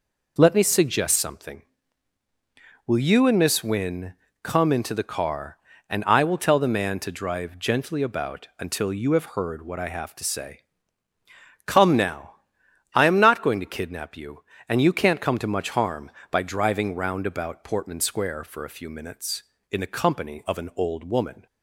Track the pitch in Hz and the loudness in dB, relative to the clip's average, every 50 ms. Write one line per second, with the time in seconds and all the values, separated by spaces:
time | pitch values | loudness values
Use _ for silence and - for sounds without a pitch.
0 | _ _ _ _ _ _ _ - 156 165 165 208 196 - - - 170 123 - 110 | _ _ _ _ _ _ _ 6 6 6 8 4 2 4 4 2 2 2 0 -2
1 | 90 85 - - - 80 69 - - 76 69 73 _ _ _ _ _ _ _ _ | 0 0 0 -2 -2 -6 -8 -12 -16 -16 -16 -16 _ _ _ _ _ _ _ _
2 | _ _ _ _ _ _ _ _ _ _ _ - - - - _ _ - 117 120 | _ _ _ _ _ _ _ _ _ _ _ -20 -20 -20 -20 _ _ 0 0 2
3 | 131 156 208 240 262 254 233 190 165 151 - - - 110 110 104 95 90 90 90 | 4 4 6 6 6 6 6 6 4 4 2 0 0 -2 -2 0 -2 -4 -4 -6
4 | 92 90 - _ _ _ _ _ - - - 165 165 156 143 123 113 - 113 107 | -8 -10 -14 _ _ _ _ _ -12 0 2 2 4 4 2 2 0 -2 -4 -4
5 | 104 - - - 87 80 76 71 71 73 - _ _ _ - - _ _ - 104 | -4 -4 -4 -2 -2 -2 -2 -6 -8 -12 -16 _ _ _ -20 -20 _ _ -6 -2
6 | 101 101 107 127 151 165 180 170 - - 151 143 139 127 113 104 98 98 98 95 | 2 4 4 4 4 2 -2 0 2 2 4 4 4 2 0 0 0 -2 -4 -4
7 | - 98 87 - 98 90 87 90 90 87 90 90 - - 117 131 135 - 165 147 | -6 -8 -8 -6 -6 -4 -4 -4 -6 -8 -10 -6 -2 0 0 0 -2 -4 -4 -4
8 | 139 123 104 82 71 69 67 - - - _ - 95 87 - - 107 98 98 98 | -4 -4 -4 -6 -6 -6 -8 -12 -18 -20 _ -12 -8 -8 -4 -4 -2 -4 -2 -2
9 | 117 135 156 165 160 - - 104 92 85 80 78 80 85 90 87 90 85 85 85 | 0 0 0 0 0 -2 -6 -4 -4 -4 -6 -10 -10 -10 -8 -8 -8 -6 -6 -8
10 | 80 - - - - - - - 69 69 69 _ _ _ _ _ _ _ _ _ | -10 -10 -12 -10 -8 -6 -6 -6 -10 -12 -16 _ _ _ _ _ _ _ _ _
11 | _ _ _ _ _ _ - - - - _ _ _ - - 190 196 180 151 117 | _ _ _ _ _ _ -20 -20 -20 -20 _ _ _ 2 6 6 6 8 6 4
12 | 101 87 78 71 - - - _ _ _ _ _ _ _ _ _ _ _ _ 123 | 2 0 -2 -10 -16 -20 -20 _ _ _ _ _ _ _ _ _ _ _ _ 4
13 | 143 165 185 196 214 226 233 - - 147 110 101 90 - - - 92 82 87 85 | 4 6 6 6 6 6 4 4 0 -2 -2 -2 -4 -8 -6 -8 -8 -8 -8 -12
14 | 76 - - 82 73 71 73 - _ _ - - - - 117 123 139 170 185 - | -12 -12 -14 -16 -14 -14 -16 -18 _ _ -20 -20 -6 -2 0 4 4 4 2 4
15 | - 190 170 - - 147 127 113 - 107 104 98 92 - - 123 113 92 80 76 | 2 2 2 2 0 -2 -2 0 -2 -2 -2 -2 -4 -2 0 0 0 0 -2 -8
16 | 71 71 _ - - _ - 90 92 90 95 101 104 107 104 101 107 101 87 87 | -12 -16 _ -20 -10 _ -2 -2 -2 -2 -2 0 0 0 2 0 -2 -2 -2 -4
17 | 92 92 92 95 98 101 90 87 82 82 - _ _ - 110 101 - - 87 82 | -4 -4 -4 -4 -6 -6 -6 -6 -8 -8 -10 _ _ -4 -4 -4 -4 -6 -6 -4
18 | - - - 110 101 90 78 76 78 - - 76 76 73 - - 85 80 80 78 | -6 -4 -2 -4 -4 -4 -6 -8 -12 -12 -12 -12 -12 -12 -12 -14 -14 -12 -12 -12
19 | 76 85 - _ - - - - _ _ _ _ _ _ - 95 101 - - - | -12 -14 -14 _ -10 -10 -10 -10 _ _ _ _ _ _ -6 -6 -6 -6 -6 0
20 | - 175 147 - 80 73 73 78 - - 92 85 85 90 _ - 90 85 82 80 | 0 0 0 -2 -8 -10 -12 -10 -6 -6 -6 -6 -8 -10 _ -4 -2 -2 -2 -8
21 | 80 90 110 127 107 73 65 - - _ _ _ | -6 -2 -2 -2 -2 -4 -10 -16 -20 _ _ _